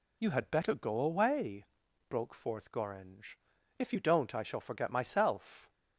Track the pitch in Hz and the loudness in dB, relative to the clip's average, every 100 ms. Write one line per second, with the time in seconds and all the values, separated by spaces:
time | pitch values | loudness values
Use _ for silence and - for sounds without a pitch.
0 | _ _ 220 131 101 151 - - 117 110 | _ _ 0 0 2 0 2 -2 0 0
1 | 147 170 233 294 147 101 - _ _ _ | 0 2 2 2 -2 -6 -14 _ _ _
2 | _ 123 117 - - 107 - 123 104 98 | _ -4 -4 -6 -6 -6 -6 -4 -4 -6
3 | 92 98 - - _ _ _ _ 262 226 | -12 -18 -18 -20 _ _ _ _ -4 0
4 | 156 170 117 117 107 113 - 110 120 123 | 4 4 2 -4 -4 -6 -8 -4 -2 -2
5 | 123 - 208 101 - - - _ _ | 0 2 2 0 -8 -20 -20 _ _